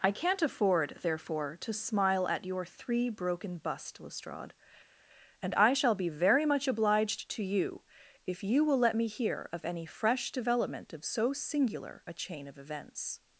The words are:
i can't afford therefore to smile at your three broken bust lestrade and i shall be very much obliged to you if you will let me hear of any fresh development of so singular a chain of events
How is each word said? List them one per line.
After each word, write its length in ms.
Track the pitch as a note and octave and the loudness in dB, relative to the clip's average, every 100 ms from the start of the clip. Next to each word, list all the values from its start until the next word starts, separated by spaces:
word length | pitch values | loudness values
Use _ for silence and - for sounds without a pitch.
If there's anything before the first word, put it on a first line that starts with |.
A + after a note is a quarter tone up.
i 80 | G3 | 2
can't 300 | G3+ F4 F#4+ | 2 -2 2
afford 560 | D4+ - G3 F3 C#3+ - | 0 2 2 4 0 -2
therefore 560 | F3 D#3+ - D#3 D3 E3 | -2 -2 -4 -4 -4 -6
to 160 | - | -6
smile 540 | G#3+ - G#3 F#3+ F#3+ F#3 | -6 -2 0 2 2 0
at 180 | F3 | -2
your 200 | F#3 F#3 | -2 -6
three 440 | F3 - - A#3+ A#3+ | -6 -10 -2 0 0
broken 500 | G#3 F3+ F3 F#3 F3 | -2 -2 -2 -4 -6
bust 400 | E3 C#3+ - - | -6 -6 -8 -12
lestrade 540 | C#3+ - - C#3+ - - - - - _ _ - - _ | -12 -12 -10 -10 -10 -14 -20 -20 -20 _ _ -20 -20 _
and 140 | F#3 | -2
i 180 | - A3 | 6 6
shall 240 | C4+ C4 | 6 4
be 140 | G3 F3 | 4 0
very 360 | D3+ F3+ C4 | 2 4 6
much 220 | D4+ C#4+ - | 4 2 2
obliged 640 | A3 G#3+ G#3+ G#3+ - - | 2 4 4 2 -2 -6
to 120 | - | -6
you 400 | F#3+ G3+ D#3+ - _ - - _ | 0 2 0 -2 _ -20 -20 _
if 180 | - F3 | -6 -4
you 220 | G3 C4 | 2 4
will 120 | D4+ C4+ | 4 4
let 180 | A#3+ | 4
me 120 | A3 A3+ | 2 0
hear 420 | - A3+ D3+ - | 0 0 0 -4
of 120 | E3+ | -6
any 220 | - F3 D#3+ | -4 -4 -6
fresh 460 | - A3 B3+ - | 0 0 2 -2
development 600 | C4+ A#3 A#3+ E3+ C#3 - | -4 0 0 0 -4 -10
of 100 | D#3 | -10
so 280 | - - A#3 | -6 -2 0
singular 680 | C#4 - D4 B3+ E3+ - - - | -2 -4 2 2 0 -10 -12 -14
a 60 | |
chain 340 | E3 - D#3 C#3 | -10 -8 -8 -10
of 100 | C#3+ | -14
events 640 | C#3+ D3 - - - - _ | -8 -8 -8 -10 -10 -12 _